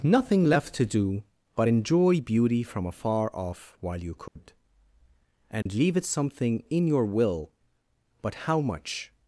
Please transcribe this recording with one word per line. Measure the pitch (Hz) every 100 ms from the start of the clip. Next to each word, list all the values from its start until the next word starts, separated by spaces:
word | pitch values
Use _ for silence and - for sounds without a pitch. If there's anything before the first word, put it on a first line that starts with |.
Nothing | 143 240 262 196
left | 156 156 -
to | -
do | 113 107 98 101 - _ _
but | - 113
enjoy | 117 107 165 180 180
beauty | 117 110 120 120
from | 117 107 90
afar | - 113 110 110
off | - 90 90 - _
while | 90 87
you | 85
could, | 80 - - - _ _ _ _ _ _ _ _ _ _
and | 110 98
leave | 101 175 180
it |
something | - - 143 - 120 113 -
in | 165 170
your | 143
Will. | 107 104 113 82 76 _ _ _ _ _ _ _
But | 107 - -
how | 160
much? | 139 82 - - - _